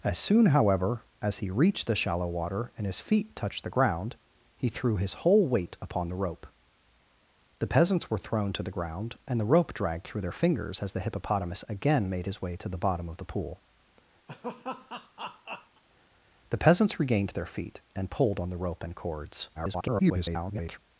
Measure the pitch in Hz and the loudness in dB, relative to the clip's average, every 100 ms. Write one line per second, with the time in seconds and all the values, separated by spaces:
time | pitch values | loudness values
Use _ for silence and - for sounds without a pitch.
0 | - 90 - 220 214 143 107 95 92 113 | 0 0 4 6 8 6 6 4 2 -2
1 | - _ 104 - 95 98 185 - - 107 | -8 _ -2 -2 -2 4 4 2 -2 0
2 | 104 87 87 85 87 98 120 - 101 - | 0 0 -2 -2 -2 -4 -6 -6 -4 -4
3 | - 214 - - 101 - 110 123 127 85 | 0 -2 -2 -6 -6 -4 -2 2 2 2
4 | 104 - _ _ _ _ 120 - 123 101 | -4 -8 _ _ _ _ -4 0 0 2
5 | 92 - 175 208 156 120 87 - - 95 | -2 0 4 6 6 2 0 -10 -6 -4
6 | 87 92 95 - - _ _ _ _ _ | -4 -2 -4 -4 -14 _ _ _ _ _
7 | _ _ _ _ _ _ 107 127 175 190 | _ _ _ _ _ _ 2 4 4 2
8 | - 104 - 110 101 - 95 92 82 82 | 0 -6 -2 -2 0 -2 -4 -4 -6 -6
9 | 113 - - 120 107 160 170 - 92 85 | -8 -10 -4 -2 4 4 2 -2 -4 -4
10 | - 110 90 - 175 127 82 90 98 - | -6 -6 -6 0 0 0 -4 -6 -4 -4
11 | - 98 - 101 87 87 - 101 143 147 | -4 -6 -2 -2 -2 -6 -6 -2 2 2
12 | 95 92 90 92 90 87 101 90 98 87 | 2 -2 -4 -6 -6 -6 -6 -2 0 0
13 | 85 80 90 104 76 80 _ _ _ _ | -6 -10 -6 -6 -6 -10 _ _ _ _
14 | _ _ - - 240 - 254 - - 226 | _ _ -18 -12 -12 -10 -10 -12 -12 -16
15 | - - - - - 214 _ _ _ _ | -16 -14 -14 -14 -16 -16 _ _ _ _
16 | _ _ _ _ _ - 156 180 214 - | _ _ _ _ _ 4 6 6 4 2
17 | 139 107 98 - 82 - 76 - _ - | 2 2 2 -4 -6 -8 -8 -12 _ -6
18 | 95 - 123 92 90 87 90 82 85 85 | -6 0 0 2 -4 -4 -4 -4 -8 -6
19 | 87 76 76 - - 80 92 90 - 110 | -6 -6 -8 -10 -10 -6 -4 -4 -2 2
20 | 190 92 85 85 87 104 82 - _ | 2 2 -2 -4 -4 -6 -8 -10 _